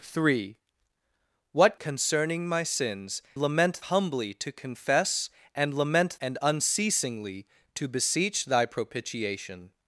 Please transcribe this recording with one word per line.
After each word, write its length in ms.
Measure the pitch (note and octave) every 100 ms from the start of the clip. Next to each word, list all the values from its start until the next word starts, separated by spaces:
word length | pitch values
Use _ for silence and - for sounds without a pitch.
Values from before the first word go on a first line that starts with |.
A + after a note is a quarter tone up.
Three, 560 | - E3 D#3 B2+ G2 A2 _ _ _ _ _ _ _ _ _
What 260 | C#3+ G3+ -
concerning 720 | D#3+ C#3 - D#3 D#3 E3+ F3
my 160 | E3+
sins, 580 | D#3+ - B2 G2 G2 - _ C3+
lament 420 | C#3+ D3+ F3+ -
humbly 500 | - F#3+ F#3 C3 G#2
to 160 | G2 -
confess 800 | - C3+ A#2+ - C#3 F#3+ - - _ _
and 220 | - C#3+
lament 420 | C#3 D3 E3 F3+ -
and 160 | C3 B2+
unceasingly 1040 | C#3+ D3+ - - G#3+ - C3+ A2+ G#2 F#2+ - _ _
to 140 | - C#3
beseech 560 | B2+ - D#3+ G3+ -
Thy 220 | - B2 A#2+
propitiation? 1040 | - A2 B2 - A#2+ G#2 G2 - F2+ F2+ _